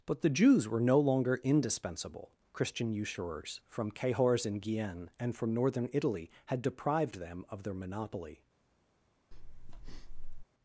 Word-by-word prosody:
But 150 0 -3
the 170 - +5
Jews 220 - +7
were 115 +1 -1
no 130 +4 +7
longer 130 -3 +3
indispensable. 135 -4 -1 0.2
Christian 115 -2 -2
usurers 105 -1 -6
from 110 -2 -5
Cahors 125 +1 +2
in 105 -1 -3
Guienne 100 -5 -5
and 120 -1 -3
from 115 -1 -2
northern 125 0 0
Italy 85 - -1 0.2
had 130 -2 -2
deprived 145 0 -1
them 90 0 -11
of 105 -3 -11
their 100 -2 -6
monopoly. 95 +3 -9
120 Hz, 130 wpm, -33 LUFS, 105-130 Hz, 0.2 s, Jews